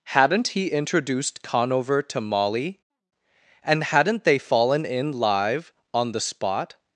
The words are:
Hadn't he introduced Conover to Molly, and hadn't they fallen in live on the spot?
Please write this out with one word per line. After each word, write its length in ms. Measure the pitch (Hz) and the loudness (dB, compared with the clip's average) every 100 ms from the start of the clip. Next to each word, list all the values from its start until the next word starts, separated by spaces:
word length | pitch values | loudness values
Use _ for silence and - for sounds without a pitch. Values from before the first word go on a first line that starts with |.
Hadn't 440 | - 143 135 196 240 | 0 2 4 2 -2
he 180 | 196 190 | -4 -2
introduced 720 | 147 147 175 139 127 - - | -2 0 -2 -2 -4 -4 -10
Conover 600 | - 120 123 131 123 143 | -4 -2 0 -2 0 -2
to 180 | 143 131 | -2 -8
Molly, 580 | 107 101 101 113 156 196 _ _ _ _ _ _ _ _ | -2 0 0 -2 -6 -12 _ _ _ _ _ _ _ _
and 200 | 147 156 | 0 0
hadn't 400 | 151 151 160 226 | 4 4 4 2
they 140 | 175 139 | 2 2
fallen 480 | - 120 120 147 | 2 2 2 0
in 260 | 156 127 151 | -2 -4 -4
live 600 | 127 110 98 101 139 170 _ _ | -2 0 2 0 -4 -8 _ _
on 180 | 117 120 | -4 -2
the 80 | 110 | -4
spot? 560 | - - 101 98 165 - _ | -6 -4 -4 -4 -6 -14 _